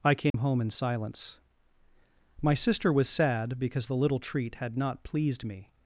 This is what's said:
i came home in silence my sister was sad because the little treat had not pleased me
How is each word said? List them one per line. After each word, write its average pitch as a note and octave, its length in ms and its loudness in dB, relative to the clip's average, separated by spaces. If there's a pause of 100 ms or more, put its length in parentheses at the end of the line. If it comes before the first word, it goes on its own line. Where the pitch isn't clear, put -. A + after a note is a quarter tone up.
i C#3+ 120 6
came C#3 240 0
home B2+ 220 2
in A2+ 100 0
silence A2+ 680 -4 (1040)
my D3+ 140 4
sister G3+ 360 2
was C#3 160 4
sad B2 520 0
because B2+ 280 -4
the C3 80 -4
little C#3 220 2
treat A#2+ 380 -4
had A#2+ 200 -8
not C3 280 -4
pleased D3+ 400 -2
me G2 280 -10 (140)